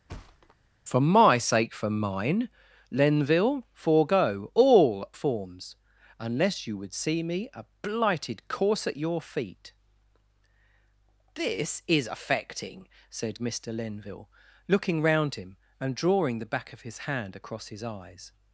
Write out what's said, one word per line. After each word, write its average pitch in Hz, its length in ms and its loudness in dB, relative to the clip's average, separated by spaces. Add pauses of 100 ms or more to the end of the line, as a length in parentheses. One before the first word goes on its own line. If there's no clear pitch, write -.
(880)
'For 127 140 2
my 175 360 8
sake 117 360 0
for - 160 -4
mine, 107 580 -2 (440)
Lenville 151 840 2
forego 151 800 2
all 180 580 6
forms, 95 640 -6 (440)
unless 123 480 -2
you 107 100 -6
would 95 160 -12
see 165 300 -4
me 175 320 -6
a 113 100 -14 (160)
blighted 208 680 -2
corse 202 400 0
at - 80 -4
your 160 280 -4
feet.' - 500 -8 (1600)
'This 165 540 -4
is 147 200 2
affecting!' 95 840 -6 (200)
said 110 320 -6
Mister 120 320 -6
Lenville, 104 560 -10 (400)
looking 175 320 0
round 156 320 2
him, 95 240 -14 (240)
and 131 160 -4
drawing 165 400 0
the 110 160 -8
back 120 220 -8
of - 80 -20
his - 260 -10
hand 113 260 -6
across - 340 -12
his 107 140 -12
eyes. 101 500 -12 (200)